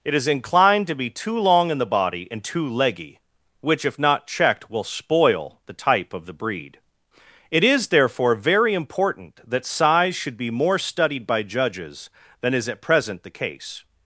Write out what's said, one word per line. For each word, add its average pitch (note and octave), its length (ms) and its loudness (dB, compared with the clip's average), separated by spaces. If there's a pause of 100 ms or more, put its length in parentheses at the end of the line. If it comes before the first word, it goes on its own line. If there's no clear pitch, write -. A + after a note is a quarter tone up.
It C#3+ 120 -2
is C3+ 120 0
inclined F3+ 600 4
to D#3+ 80 -4
be C3 140 -6
too A3 280 -6
long F3+ 320 4
in D3+ 80 -2
the B2+ 80 0
body F2+ 460 0
and A2 120 -10
too D#3+ 240 -4
leggy, A2+ 520 -4 (400)
which, D3 260 -2
if C3+ 140 -4
not D3 260 2
checked, - 440 0
will G#2+ 140 -4
spoil A#2 840 0
the - 60 -16
type G#2+ 400 0
of F2 120 -10
the F2 80 -14
breed. D#2+ 460 -8 (720)
It D#3 120 2
is, B3+ 240 2
therefore, B2+ 480 4
very G3 380 0
important F3 720 -4
that B2 200 -4
size E3+ 500 2
should B2+ 220 -8
be A#2 120 -6
more D#3+ 300 0
studied C#3+ 480 -2
by A2 160 0
judges F#2 680 -6 (300)
than B2 140 -2
is A#2+ 140 -2
at A2+ 140 -8
present A2 420 0
the F#2+ 60 -16
case. - 540 -12 (220)